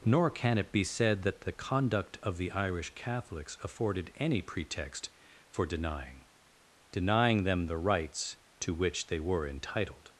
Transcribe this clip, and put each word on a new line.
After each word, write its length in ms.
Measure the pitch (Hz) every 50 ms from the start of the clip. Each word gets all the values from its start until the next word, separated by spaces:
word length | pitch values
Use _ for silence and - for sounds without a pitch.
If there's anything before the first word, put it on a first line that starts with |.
| -
Nor 280 | 113 120 170 175 151
can 260 | - - - 120 117
it 140 | 104 95 -
be 120 | - 104 92
said 420 | - - - 117 110 104 95 92
that 180 | 98 - -
the 100 | - 95
conduct 720 | - - - - 139 135 139 120 107 101 92 - - -
of 140 | - 107 92
the 140 | 87 90 90
Irish 440 | - 98 98 95 90 85 85 - -
Catholics 640 | - - 120 120 123 - - 95 78 73 - - -
afforded 500 | - 101 - - 117 104 95 92 85 - -
any 260 | - 139 165 143 95
pretext 680 | 82 - - 90 80 - - - 73 69 - - - - - - - - - - - _
for 140 | - - 92
denying 580 | 76 85 78 82 80 76 73 67 65 67 65 - - _ _ _ - _ _ _ - _ - _ -
denying 520 | - 101 90 98 107 113 120 120 110 104 92
them 220 | 95 92 90 85
the 100 | 80 82
rights 600 | 82 85 101 101 87 80 76 - - - - - - _ _ - -
to 140 | - -
which 360 | 87 80 92 87 - - - -
they 120 | 87 80
were 260 | 76 90 92 85 76
entitled. 640 | 71 69 69 - - - 113 98 - - - - - -